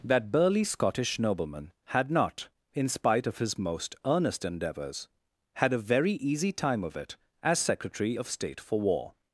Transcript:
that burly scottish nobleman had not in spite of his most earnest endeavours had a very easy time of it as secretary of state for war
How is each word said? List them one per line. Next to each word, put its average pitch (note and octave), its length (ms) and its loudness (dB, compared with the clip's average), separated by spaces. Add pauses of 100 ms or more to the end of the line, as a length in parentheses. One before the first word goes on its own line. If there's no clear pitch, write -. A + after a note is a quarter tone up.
that A#2+ 280 2
burly F#3 320 4
scottish - 560 0
nobleman E2 520 -2 (140)
had C3 240 0
not D3 400 0 (240)
in C3+ 160 0
spite B2 380 2
of A2 100 -4
his A2+ 200 -2
most E2+ 380 -4 (100)
earnest D3+ 380 2
endeavours E2 640 -6 (480)
had C3 180 2
a B2+ 40 0
very A#2+ 360 2
easy D3+ 380 -2
time B2+ 320 -2
of D#2+ 140 -6
it D2 200 -12 (260)
as E3 160 2
secretary G#2+ 580 -2
of A#2 120 -6
state D2 320 -6
for A2 200 -2
war F2 340 0 (200)